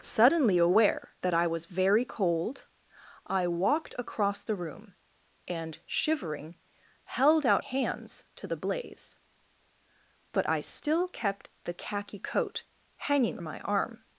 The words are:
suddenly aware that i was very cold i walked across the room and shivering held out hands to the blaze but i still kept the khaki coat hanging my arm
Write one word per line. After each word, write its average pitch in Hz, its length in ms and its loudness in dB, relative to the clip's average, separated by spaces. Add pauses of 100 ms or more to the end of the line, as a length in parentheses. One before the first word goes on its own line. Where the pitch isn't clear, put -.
suddenly 247 540 4
aware 180 640 4
that 185 120 2
i 170 120 2
was 165 220 -4
very 190 380 2
cold 180 640 -2 (600)
i 185 200 0
walked 185 520 0
across 202 420 -2
the 214 140 -2
room 175 400 -10 (520)
and 165 380 -6
shivering 170 720 -2 (460)
held 294 420 2
out 208 180 4
hands - 680 -4 (120)
to - 120 -8
the 156 80 0
blaze - 640 -4 (1120)
but - 160 0
i 160 120 0
still 320 460 0
kept - 440 -6 (140)
the 175 100 -6
khaki - 440 -8
coat - 460 -4 (320)
hanging 262 420 0
my 165 220 -8
arm - 440 -2 (140)